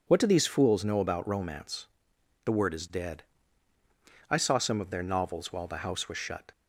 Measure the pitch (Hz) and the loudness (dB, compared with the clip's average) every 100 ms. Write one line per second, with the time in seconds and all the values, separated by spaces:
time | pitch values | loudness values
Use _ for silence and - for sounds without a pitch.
0 | _ 185 220 175 - - 135 101 104 104 | _ 4 6 4 4 4 4 4 2 0
1 | 92 87 104 101 87 76 - - - _ | 0 -2 -2 -4 -4 -10 -12 -14 -14 _
2 | _ _ _ _ - 107 95 80 85 92 | _ _ _ _ -2 0 0 -2 -8 -8
3 | 87 - _ _ _ _ _ _ _ _ | -6 -10 _ _ _ _ _ _ _ _
4 | _ - _ 156 - 127 - 107 92 92 | _ -20 _ -2 2 2 2 -2 -2 -4
5 | 90 92 90 85 - 90 87 82 87 90 | -2 -2 -2 -6 -8 -8 -8 -6 -6 -6
6 | - - - 90 - _ | -6 -8 -8 -10 -12 _